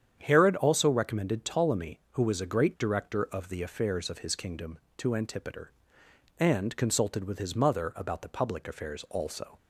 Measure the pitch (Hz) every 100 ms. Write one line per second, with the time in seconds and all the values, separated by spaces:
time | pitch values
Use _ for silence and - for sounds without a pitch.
0 | _ _ - 151 190 185 139 156 151 120
1 | 110 107 95 113 - 160 170 101 82 -
2 | _ - 113 92 92 104 160 - 110 101
3 | - 104 - 98 92 90 87 - 110 90
4 | - 87 80 - 98 82 82 82 _ -
5 | 131 110 110 98 - 80 78 _ _ _
6 | - _ _ _ 170 110 104 - 117 -
7 | 107 107 95 101 95 110 143 123 82 -
8 | - 82 - - 127 82 - - 76 73
9 | - 95 76 - - -